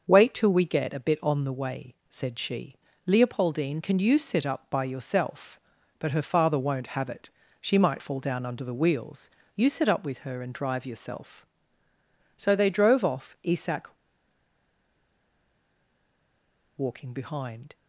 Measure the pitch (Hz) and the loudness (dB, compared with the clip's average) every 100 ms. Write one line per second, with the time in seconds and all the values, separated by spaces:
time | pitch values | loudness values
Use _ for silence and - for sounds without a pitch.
0 | - 190 233 - 214 180 175 - 131 139 | 8 6 6 4 2 4 2 0 -2 -4
1 | 160 156 151 147 135 131 131 127 127 - | -2 0 0 0 -2 -4 -6 -8 -14 -20
2 | _ - 131 123 - 123 127 _ _ _ | _ -8 -8 -6 -6 -8 -8 _ _ _
3 | - 220 247 - 175 156 139 151 - 185 | 2 4 4 4 0 0 -4 -4 0 2
4 | 202 294 - 170 139 135 _ 135 131 131 | 4 2 2 -2 -2 -6 _ -4 -2 -6
5 | - 196 139 - - - _ _ _ _ | 0 0 0 -6 -20 -20 _ _ _ _
6 | 156 151 - 175 160 147 135 135 123 139 | -2 -2 0 2 2 2 -2 -4 -6 -6
7 | 131 - - _ _ _ - 196 180 135 | -6 -8 -16 _ _ _ 0 4 4 0
8 | - 135 139 127 123 120 123 123 165 139 | -6 -6 -4 -4 -6 -6 -8 0 0 0
9 | 113 - - _ _ - 262 - 254 175 | -6 -16 -18 _ _ 0 0 2 0 2
10 | 170 127 139 127 123 123 139 127 131 113 | -2 -8 -8 -8 -10 -6 -4 -4 -6 -10
11 | - 107 - - _ _ _ _ _ _ | -10 -12 -12 -20 _ _ _ _ _ _
12 | _ _ _ - 202 196 202 180 208 254 | _ _ _ -4 0 4 4 4 4 4
13 | 190 131 - - - 170 - 151 - _ | 2 -2 -10 -8 -2 -2 -2 -8 -8 _
14 | _ _ _ _ _ _ _ _ _ _ | _ _ _ _ _ _ _ _ _ _
15 | _ _ _ _ _ _ _ _ _ _ | _ _ _ _ _ _ _ _ _ _
16 | _ _ _ _ _ _ _ - 135 - | _ _ _ _ _ _ _ -6 -6 -6
17 | 131 123 - 147 127 113 135 - | -12 -12 -10 -8 -8 -12 -18 -20